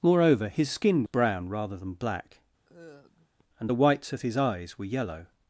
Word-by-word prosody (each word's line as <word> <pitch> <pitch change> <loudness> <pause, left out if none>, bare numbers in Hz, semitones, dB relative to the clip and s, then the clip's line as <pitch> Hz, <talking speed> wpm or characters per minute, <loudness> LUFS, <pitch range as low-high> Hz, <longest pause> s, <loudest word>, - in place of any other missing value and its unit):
Moreover, 165 -11 +6
his 150 +4 -1
skin 175 - +3
brown 105 -6 0
rather 105 -1 -6
than 95 0 -10
black, - - -7 1.2
and 110 - -6
the 125 - +1
whites 140 +2 +4
of 135 - -7
his 120 -1 -3
eyes 105 -11 -1
were 100 - -8
yellow. 95 -8 -5
115 Hz, 165 wpm, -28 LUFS, 95-140 Hz, 1.2 s, Moreover